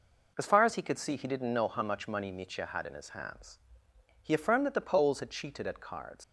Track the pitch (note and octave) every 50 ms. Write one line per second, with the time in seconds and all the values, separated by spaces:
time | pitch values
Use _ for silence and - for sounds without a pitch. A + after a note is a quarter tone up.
0 | _ _ _ _ _ _ _ - - - G#3 G3+ A3+ A3+ A3 - - - C#3 -
1 | - - D3 B2 - C3 C3+ C3 B2+ A#2+ B2 A#2+ A2 G2 - A#2+ A2 G#2 G2+ G2
2 | - - G#2+ G2+ G2+ G2 F#2 F#2 F#2 - - - F2+ - - F2+ - - - D2
3 | - - - - C2+ - - - - - - _ _ _ - - _ _ _ -
4 | _ _ _ _ _ - D#3 D3+ - - A3+ C4 C#4+ C#4 - - - - - D3
5 | D3 C#3+ C3+ - - A#2 - - - D3 - - G#2 F#2+ - - - - F2+ D#2+
6 | A#1+ - - - - _